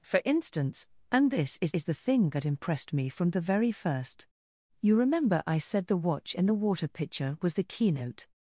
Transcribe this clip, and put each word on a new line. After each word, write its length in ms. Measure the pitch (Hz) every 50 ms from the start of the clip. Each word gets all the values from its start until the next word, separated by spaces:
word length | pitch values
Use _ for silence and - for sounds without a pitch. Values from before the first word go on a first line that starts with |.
For 200 | _ - - 185 -
instance, 600 | 247 294 330 - - - 160 139 135 - - - _ - - - _
and 200 | 240 254 285 269
this 260 | 277 202 143 131 - -
is 120 | 190 160 -
is 120 | 170 -
the 100 | - 156
thing 360 | - - - 269 254 202 151
that 140 | - 147 139
impressed 480 | 151 143 - - - 160 135 - -
me 160 | 151 143 131 131
from 220 | - - 180 175
the 100 | 165 190
very 320 | 165 180 196 208 233 240
first. 540 | 208 - - 180 139 131 127 - - - - _ _ _ _ _ _ _ _ _ _ _
You 160 | - 208 214
remember 460 | 226 247 262 320 339 311 214 185 156 -
I 120 | - 160 160
said 280 | - - - 202 185
the 100 | - 208
watch 380 | 180 160 175 151 143 _ - -
in 120 | - 185
the 120 | 202 220 202
water 300 | 214 208 190 - 160 143
pitcher 500 | _ - 151 - - - 139 135 147 -
was 140 | - 175 -
the 80 | -
keynote. 640 | 185 - - - 240 202 156 135 123 123 - - - _ _ _ _